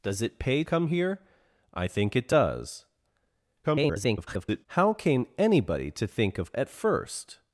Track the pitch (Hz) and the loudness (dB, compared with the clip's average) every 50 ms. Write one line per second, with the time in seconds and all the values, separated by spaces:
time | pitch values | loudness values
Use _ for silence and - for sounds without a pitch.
0 | - 101 98 95 113 - - _ - 131 131 147 160 - 170 165 170 151 175 175 | -2 -4 -2 -2 -2 -4 -4 _ -2 0 0 0 0 0 0 0 0 0 0 0
1 | 175 185 196 190 _ _ _ _ _ _ _ _ _ _ - 90 90 92 - 101 | 0 -2 -2 -6 _ _ _ _ _ _ _ _ _ _ -6 -4 -4 -2 0 0
2 | 104 104 - 127 113 - - 151 117 78 60 60 60 - - - _ _ _ _ | 0 2 2 0 2 4 4 4 4 2 0 -6 -8 -12 -14 -16 _ _ _ _
3 | _ _ _ _ _ _ _ _ _ _ _ _ _ 156 151 143 147 147 - 101 | _ _ _ _ _ _ _ _ _ _ _ _ _ 0 0 2 2 0 0 0
4 | - 127 107 95 - - - 98 - - 107 - _ _ - 175 185 214 220 - | 0 0 0 0 -4 -6 -8 -6 -4 -4 -4 -4 _ _ 0 2 2 2 2 0
5 | - 170 139 127 120 - _ - 196 220 208 151 95 - 82 69 65 78 - - | 0 2 2 2 0 -2 _ 0 2 4 4 4 4 2 -2 -4 -4 -6 -4 -4
6 | 113 101 - - 110 98 - - 87 - - - 139 - - - - 220 165 - | -6 -4 0 0 0 0 0 -4 -6 -6 -4 -4 -4 -4 -6 -2 0 0 0 0
7 | - - - - - - - _ _ _ | -2 -6 -12 -14 -14 -16 -20 _ _ _